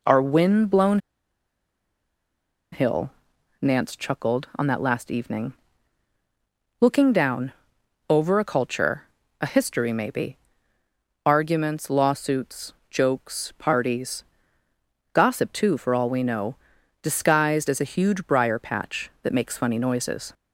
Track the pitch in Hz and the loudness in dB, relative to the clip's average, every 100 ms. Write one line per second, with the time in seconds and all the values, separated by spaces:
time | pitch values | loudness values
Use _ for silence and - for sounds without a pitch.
0 | - 135 135 151 180 208 214 196 196 202 | 4 4 4 2 4 2 2 4 4 2
1 | _ _ _ _ _ _ _ _ _ _ | _ _ _ _ _ _ _ _ _ _
2 | _ _ _ _ _ _ _ - 127 82 | _ _ _ _ _ _ _ -2 0 0
3 | 69 _ _ _ _ _ 139 127 - - | -6 _ _ _ _ _ 0 0 -2 -10
4 | - 131 113 123 - - 143 127 135 120 | -8 -4 -2 -2 -4 -4 -2 0 0 -2
5 | - 120 - 110 120 - _ _ _ _ | -4 -8 -6 -8 -8 -12 _ _ _ _
6 | _ _ _ _ _ _ _ _ 240 262 | _ _ _ _ _ _ _ _ 2 4
7 | 277 196 139 123 135 _ _ _ _ _ | 4 4 2 -2 -6 _ _ _ _ _
8 | _ 156 156 202 208 143 120 - 73 - | _ 2 4 0 0 -2 -2 0 -2 -2
9 | _ _ _ _ 147 269 - - 117 113 | _ _ _ _ 0 0 0 -2 -2 -2
10 | 107 - 113 - _ _ _ _ _ _ | -4 -6 -8 -10 _ _ _ _ _ _
11 | _ _ 147 147 156 160 151 151 - 139 | _ _ 2 2 2 -2 -2 -6 -2 2
12 | 139 139 - 135 120 - - _ _ - | 2 0 -4 -4 -4 -14 -16 _ _ 0
13 | 131 131 - - - - - 123 123 120 | 0 0 -8 -12 -12 -6 0 0 0 -4
14 | 127 - _ _ _ _ _ _ _ _ | -6 -12 _ _ _ _ _ _ _ _
15 | _ - 220 - - - 214 139 - 123 | _ 2 2 2 -6 0 0 0 -2 -2
16 | 120 127 127 113 101 - _ _ _ _ | 0 -2 -2 -2 -4 -8 _ _ _ _
17 | 156 - - 156 151 151 - 139 139 - | -6 0 2 4 2 0 -2 -4 -4 0
18 | 196 190 - 135 117 110 - 107 - - | 0 -2 0 2 2 -2 -4 -6 -6 -10
19 | - _ - 123 113 - 120 113 127 123 | -12 _ -4 -2 -4 -4 -2 -2 -2 -2
20 | - - - _ _ | -4 -8 -10 _ _